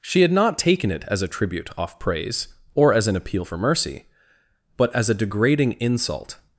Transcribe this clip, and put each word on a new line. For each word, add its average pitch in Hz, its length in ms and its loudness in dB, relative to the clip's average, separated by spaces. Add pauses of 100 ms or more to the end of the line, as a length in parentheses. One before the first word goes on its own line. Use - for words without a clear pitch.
She - 200 2
had 170 100 4
not 190 260 2
taken 175 340 2
it 80 160 -6
as 101 140 -2
a 95 60 -2
tribute 85 500 -4
off 85 220 -6
praise - 500 -4 (240)
or 143 200 6
as 107 140 4
an 101 80 2
appeal 90 300 -4
for 85 140 -10
mercy, 107 480 -2 (720)
but 120 180 2
as 113 140 0
a 113 40 4
degrading 113 600 0
insult. 117 680 -4 (200)